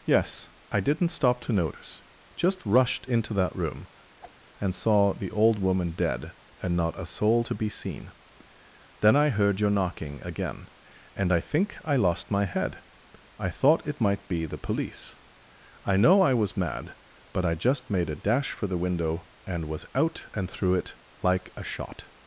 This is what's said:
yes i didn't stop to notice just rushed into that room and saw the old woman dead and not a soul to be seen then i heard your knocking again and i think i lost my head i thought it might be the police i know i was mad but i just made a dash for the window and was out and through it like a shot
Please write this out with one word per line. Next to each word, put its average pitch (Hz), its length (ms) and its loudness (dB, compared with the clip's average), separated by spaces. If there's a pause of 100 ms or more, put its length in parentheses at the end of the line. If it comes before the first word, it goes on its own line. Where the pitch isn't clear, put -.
yes - 460 0 (220)
i 107 80 0
didn't 151 380 0
stop 123 240 2
to - 120 -2
notice - 480 -2 (340)
just 190 300 -2
rushed 120 400 2
into 120 300 0
that 92 200 0
room 92 320 -4 (720)
and 95 140 0
saw 101 380 4
the - 180 -4
old 107 280 4
woman 92 340 0
dead 80 400 -2 (300)
and 87 120 0
not 85 240 0
a 90 80 -6
soul 117 380 0
to 113 120 -4
be 107 140 -2
seen 90 440 -6 (880)
then 110 160 6
i 147 140 4
heard 101 300 2
your 104 100 2
knocking 87 520 -2
again 87 460 -6 (480)
and 92 160 0
i 85 80 4
think - 440 -2
i 147 120 0
lost 92 340 0
my 101 160 2
head - 360 -4 (580)
i 98 100 0
thought 151 360 2
it 147 140 -6
might 101 280 2
be 82 180 0
the 76 120 -6
police - 560 -4 (680)
i 95 120 2
know 156 260 6
i 139 120 4
was 110 220 0
mad 80 400 -4 (360)
but 90 140 0
i 82 80 2
just 123 340 -2
made 90 220 0
a 76 60 -4
dash 117 340 -2
for - 160 -6
the 92 120 -2
window 85 500 -2 (180)
and 85 200 -4
was 78 280 -4
out 156 400 -2
and 95 160 -4
through 92 240 0
it - 220 -2 (260)
like 92 340 0
a 92 60 -8
shot - 460 -10 (180)